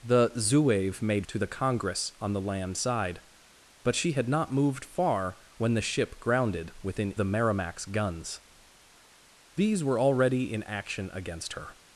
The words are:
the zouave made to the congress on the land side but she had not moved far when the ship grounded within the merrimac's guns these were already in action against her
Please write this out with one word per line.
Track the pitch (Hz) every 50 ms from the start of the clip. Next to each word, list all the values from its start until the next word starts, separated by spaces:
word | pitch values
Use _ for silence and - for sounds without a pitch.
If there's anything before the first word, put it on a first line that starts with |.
| -
the | 117 123 120 120 113 -
zouave | 120 107 104 131 151 151 135 107 98 95 95 90 -
made | 113 107 107 104 95 -
to | - 107
the | 101
congress | 95 - - 131 131 123 110 101 95 90 - - - - -
on | 107 101
the | 101 98
land | 95 104 98 95 92 92 92
side | - - 127 123 113 101 90 87 - - - - - - - - - - - - -
but | - 123 123
she | - - 170
had | 147 139 117 120
not | 139 156 160 -
moved | 135 135 143 143 135 131 -
far | - - - 180 170 120 98 95 92 90 - - - -
when | - 113 117 117
the | 110
ship | 104 - - - 117 - - -
grounded | - 120 120 131 127 110 90 85 82 85 - -
within | - 98 - - 107 101 -
the | 107 101
merrimac's | 95 98 110 117 113 104 98 90 85 - - -
guns | - 101 107 107 95 85 80 76 - - - - - - - - - - - - - - - - - - - - - - - - - -
these | - 202 214 214 185 151
were | 135 131 113
already | 127 139 139 127 131 127 127 127 127 - 117
in | 107 -
action | - 107 101 - - - - 98 92 -
against | 95 90 87 82 82 - - -
her | - - - - - - - -